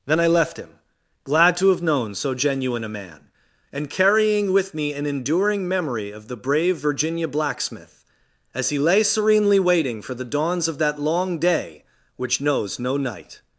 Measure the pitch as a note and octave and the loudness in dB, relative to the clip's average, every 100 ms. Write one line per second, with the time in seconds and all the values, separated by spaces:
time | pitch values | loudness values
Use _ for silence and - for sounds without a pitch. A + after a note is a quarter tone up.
0 | - D#3+ E3 E3+ D#3 - E2+ - _ _ | 0 2 4 4 2 -4 -14 -18 _ _
1 | _ _ - D3+ E3+ E3+ F#3+ E3+ E3 C#3+ | _ _ -2 4 4 6 2 4 2 0
2 | A2 G2+ C#3+ B2+ C#3 C3+ B2+ A#2+ A2 G#2+ | 0 -2 -2 0 0 0 -2 -2 -4 -8
3 | F#2 D#2 _ _ _ _ _ C#3 D3 - | -10 -16 _ _ _ _ _ -8 -6 2
4 | F#3+ G#3+ G#3+ G#3 G3+ F#3+ F#3+ D#3+ D3 C#3+ | 4 4 2 2 2 2 0 -4 -4 -2
5 | D3 C#3+ B2+ E3+ G#3 G#3 F3+ F#3 D#3+ A#2 | -2 -2 0 2 2 0 -2 -2 -2 -4
6 | G2+ G#2 G#2+ A#2+ B2 D3+ F3 E3 D3 C#3+ | -6 -10 -10 -6 0 2 2 0 -2 0
7 | D#3+ E3 D#3+ C#3+ D3+ B2 - G#2 E2 _ | -2 -2 -2 -2 -2 -2 -6 -8 -16 _
8 | _ _ _ _ _ B2 B2+ D3 D3+ G3+ | _ _ _ _ _ -4 -2 0 2 2
9 | G#3 A3 G#3+ G#3+ G#3 G3+ F3+ F3+ C#3 A2+ | 2 2 4 4 4 4 4 2 0 -4
10 | G2+ B2 B2 C#3+ E3 F3+ D#3+ C#3+ D3+ D3 | -8 -8 -4 -2 0 0 -4 0 -2 0
11 | D3 E3+ F#3 E3+ F3 D#3+ F2+ D#2+ _ _ | -2 0 -2 0 0 0 -2 -14 _ _
12 | _ - B2+ - C#3+ C3+ G2+ - B2 C#3+ | _ -8 -4 -2 0 0 -2 -4 -4 -2
13 | C3 F#2 D2+ - _ | -4 -6 -14 -20 _